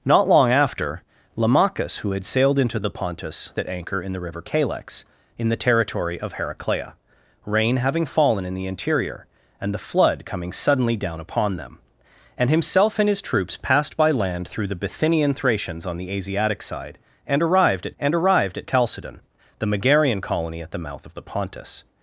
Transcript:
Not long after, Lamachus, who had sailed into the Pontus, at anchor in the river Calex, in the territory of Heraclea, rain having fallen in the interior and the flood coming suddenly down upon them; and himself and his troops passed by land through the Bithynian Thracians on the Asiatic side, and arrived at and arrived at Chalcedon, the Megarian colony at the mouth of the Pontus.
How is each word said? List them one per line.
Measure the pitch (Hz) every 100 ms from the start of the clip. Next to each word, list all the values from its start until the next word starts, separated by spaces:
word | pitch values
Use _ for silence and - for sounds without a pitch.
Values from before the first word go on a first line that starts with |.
Not | 131 170 196
long | 165 123
after, | 131 139 - 73 78 _ _ _ -
Lamachus, | 113 139 190 - 80 -
who | 104
had | 98
sailed | 95 131 135 139
into | 123 -
the | 101
Pontus, | - 90 85 80 - - -
at | 95
anchor | 90 82 98
in | 95
the | 92
river | 85 80
Calex, | - 156 123 62 - - - _ _ -
in | 113
the | 113
territory | 127 117 110 104 85 85
of | 104
Heraclea, | - 78 - - 92 60 - _ _ _ _
rain | - 107 110 127
having | 127 160 160
fallen | - 143 104
in | 90
the | 92 95
interior | 95 - 151 87 60 - _ _ _
and | 104
the | 101
flood | - 175 151 78
coming | - 90 87
suddenly | - - 139 120 117
down | 95 82
upon | - 117 104 87
them; | 64 - _ _ _ _ - -
and | 123
himself | 156 160 190 214 -
and | 208
his | 202
troops | - 110 87 -
passed | - 135 147 -
by | 156
land | 135 95 87 87
through | - 101
the | 92
Bithynian | 98 - 156 165 143
Thracians | 135 131 107 - 82
on | 90 87
the | 90
Asiatic | 98 92 98 107 104
side, | - 76 71 - _ _ -
and | 143
arrived | 165 185 160 95
at | 139 -
and | 139
arrived | 170 185 180 98 -
at | -
Chalcedon, | 131 120 - 69 - _ _ _ _
the | 104
Megarian | 104 120 151 147 101
colony | - 92 82 82
at | 82
the | 95
mouth | 76 71
of | 82
the | -
Pontus. | - 101 95 - - - _ _